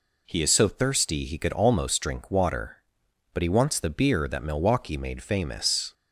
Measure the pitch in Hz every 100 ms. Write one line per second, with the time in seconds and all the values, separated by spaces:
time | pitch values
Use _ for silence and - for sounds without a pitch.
0 | _ _ - 90 76 - 110 - 131 135
1 | - 76 67 76 85 - 113 104 67 -
2 | - 64 - 95 87 64 55 - _ _
3 | _ _ _ - 85 104 143 - 82 73
4 | 139 98 69 67 71 76 92 120 - 73
5 | 65 65 - 101 78 55 - - - _
6 | _